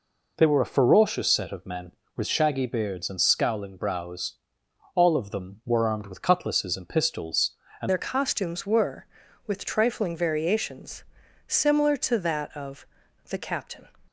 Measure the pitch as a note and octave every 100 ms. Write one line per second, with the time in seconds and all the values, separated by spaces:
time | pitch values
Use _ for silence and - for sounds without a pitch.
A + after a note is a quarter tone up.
0 | _ _ _ - D#3 C#3+ A#2+ - B2 F#3+
1 | G#3 - G#2+ - F#2 F#2 F2+ F2+ F2+ _
2 | _ - G#2+ - D#3 C3+ B2+ A#2 G#2 F#2
3 | - F#2 - - C3 A2 G2 F#2+ G#2 F2+
4 | F2 F2+ - _ _ _ _ _ - -
5 | F3 D#3 G2+ G2+ F#2 G2 - A#2 A2+ A2
6 | G2+ - - F3+ A#2 - F#2+ F#2 E2+ D#3+
7 | - - E2 - - _ _ - A2+ F#3
8 | - C4 C4+ - F3 E3+ G3 A3+ D#3 C3
9 | - - - _ - F#3+ - - A#3 -
10 | F#3 E3 E3+ D#3 D#3+ G#3+ - C3+ - -
11 | - - - - _ - D4 D4 D4 D4
12 | - A3+ E3+ D3+ D3 D3+ C#3 C#3 - _
13 | _ _ - F#3+ - D#3+ - - - _
14 | -